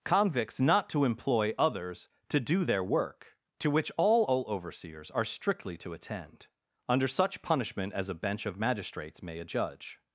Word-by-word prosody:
Convicts 130 Hz, -, +2 dB
not 170 Hz, +9 st, +5 dB
to 145 Hz, -2 st, +3 dB
employ 115 Hz, -3 st, +1 dB
others 90 Hz, -, 0 dB, 0.2 s
to 145 Hz, -, +3 dB
do 170 Hz, +9 st, +1 dB
their 95 Hz, -, +2 dB
work: -, -, -2 dB, 0.2 s
to 150 Hz, -, +2 dB
which 155 Hz, +1 st, +2 dB
all 220 Hz, +6 st, +6 dB
all 130 Hz, -10 st, +2 dB
overseers 85 Hz, -5 st, -7 dB
are -, -, 0 dB
strictly -, -, -2 dB
to -, -, -9 dB
attend, -, -, -10 dB, 0.4 s
under 130 Hz, +2 st, +3 dB
such 185 Hz, +9 st, +1 dB
punishment 105 Hz, -, -1 dB
as 95 Hz, 0 st, -3 dB
a -, -, -2 dB
bench 100 Hz, +6 st, -3 dB
of 100 Hz, -2 st, -4 dB
magistrates 105 Hz, -9 st, -3 dB
may 85 Hz, -2 st, -8 dB
adjudge. 85 Hz, -, -5 dB
120 Hz, 165 wpm, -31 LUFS, 95-150 Hz, 0.4 s, all